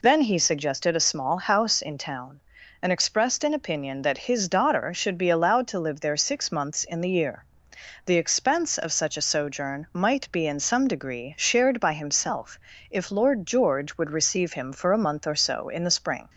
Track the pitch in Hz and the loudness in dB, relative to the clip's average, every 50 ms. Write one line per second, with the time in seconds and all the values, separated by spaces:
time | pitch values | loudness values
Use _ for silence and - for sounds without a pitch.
0 | - 233 294 311 285 214 196 165 - - 160 147 147 143 135 - - 175 165 165 | 8 6 6 6 6 4 4 2 4 2 0 0 0 -2 -2 2 0 2 2 4
1 | - - - 151 131 135 165 185 - - 202 208 226 214 - - - 156 147 135 | 0 0 0 0 -2 -2 -2 0 2 2 2 4 4 2 0 -2 -2 -6 -8 -8
2 | - 156 139 127 123 131 143 143 _ _ - - - - - _ - 185 180 - | -8 -8 -8 -8 -10 -12 -18 -20 _ _ -20 -20 -20 -20 -12 _ 0 0 0 0
3 | - - - 214 233 254 - - - 294 302 285 - - 160 147 139 135 135 135 | 0 0 4 2 2 2 2 0 0 0 0 0 -2 -4 -4 -4 -4 -6 -6 0
4 | 135 147 135 - - - 247 226 196 170 - 185 240 302 262 135 - 147 180 - | 0 0 0 0 0 0 0 0 0 2 2 2 4 4 2 0 -2 -4 -6 -2
5 | - 208 185 170 180 175 170 165 170 180 220 247 254 - - 185 160 160 143 151 | -4 -4 -2 0 2 2 4 4 4 4 4 4 2 0 -4 -4 -2 -4 -4 -2
6 | - 151 147 151 - - 285 285 - - 175 151 143 147 147 - - - 175 165 | -2 -2 0 0 0 -2 -2 -4 -4 -4 -2 -2 -4 -4 -4 -6 -6 -4 -4 -4
7 | 175 185 185 175 156 131 95 - - _ _ _ _ _ - - - - - - | -2 0 0 0 0 0 -4 -10 -18 _ _ _ _ _ -20 -20 -18 -18 -20 -10
8 | _ - 175 170 160 - - - - 262 294 349 339 - - - - 160 - - | _ 2 2 2 2 2 -2 2 2 2 2 2 0 -2 -2 -4 -4 -4 -2 -2
9 | 165 151 - 151 - - - 151 147 143 135 - 143 139 139 143 156 - - 180 | -2 -2 -2 -4 -2 0 0 0 -2 -2 -6 -6 -6 -6 -6 -8 -10 -8 -4 0
10 | 190 220 277 269 - - - 180 160 151 143 147 - - 233 254 269 262 190 135 | 2 2 2 0 -4 -4 -2 -2 0 0 -2 -2 0 0 2 2 2 2 0 -2
11 | - 135 123 120 120 139 156 - - - - 240 254 269 254 226 - 165 151 151 | -4 -8 -8 -8 -10 -12 -8 -4 -2 2 4 4 4 4 2 2 0 0 0 -2
12 | 151 143 - - - 170 190 131 110 - - - - - - - - - - 196 | -4 -2 -2 -2 0 -2 -4 -4 -6 -12 -20 -20 -20 -20 -20 -20 -18 -6 -6 -6
13 | 180 - 196 202 233 277 277 214 170 - - 254 247 165 135 139 143 147 - - | -4 -2 0 2 2 2 2 0 -2 0 2 2 4 4 2 0 -4 -6 -4 -4
14 | 165 151 151 160 - - - 185 180 165 - 147 127 131 139 - - 180 196 226 | -4 -2 -2 -2 -2 0 0 0 -2 -2 -4 -8 -8 -8 -8 -2 0 2 2 2
15 | 208 151 147 147 - 156 151 - - - - - - 135 - 160 175 175 - - | 2 0 -2 -2 -4 -4 -2 0 0 -2 -2 -4 -6 -8 -6 -4 0 0 -2 0
16 | _ 165 135 - - - _ | _ -4 -6 -6 -8 -18 _